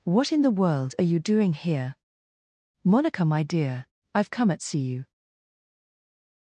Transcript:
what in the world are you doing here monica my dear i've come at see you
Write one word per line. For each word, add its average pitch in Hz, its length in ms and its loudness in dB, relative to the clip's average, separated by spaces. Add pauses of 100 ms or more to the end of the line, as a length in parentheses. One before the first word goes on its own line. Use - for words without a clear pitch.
what 214 280 0
in 302 100 2
the 277 100 4
world 160 460 0
are 196 60 0
you 170 160 2
doing 208 340 2
here 139 420 -4 (880)
monica 233 400 2
my 156 200 2
dear 139 420 -4 (300)
i've 208 160 0
come 240 180 0
at 156 120 -2
see - 180 -4
you 127 260 -4 (1500)